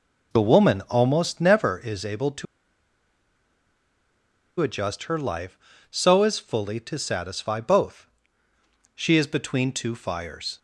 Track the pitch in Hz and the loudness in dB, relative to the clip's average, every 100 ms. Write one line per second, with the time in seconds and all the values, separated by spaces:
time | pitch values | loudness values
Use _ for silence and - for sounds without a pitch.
0 | _ _ _ 117 104 170 196 98 - 123 | _ _ _ 0 6 6 6 2 0 2
1 | 123 151 170 - 170 214 110 92 117 101 | 4 2 -2 0 4 4 2 -2 -8 -8
2 | 104 104 139 143 - _ _ _ _ _ | -8 -4 -6 -6 -18 _ _ _ _ _
3 | _ _ _ _ _ _ _ _ _ _ | _ _ _ _ _ _ _ _ _ _
4 | _ _ _ _ _ - 139 - 101 - | _ _ _ _ _ -4 -4 -2 -4 -6
5 | - 165 131 85 92 _ _ - _ - | -6 -4 -4 -6 -8 _ _ -20 _ 0
6 | 180 185 214 - - 113 101 110 - 151 | 4 4 4 -2 -6 -4 -4 -8 -8 -10
7 | - 95 87 - - 107 113 196 - - | -6 -6 -6 -8 -6 -6 2 2 2 -10
8 | _ _ _ _ _ _ _ _ _ - | _ _ _ _ _ _ _ _ _ -8
9 | - 160 143 147 - 131 131 - 117 117 | 2 2 2 -4 -4 -2 -2 -2 -6 -6
10 | - 85 85 71 - - | -6 -6 -8 -12 -12 -12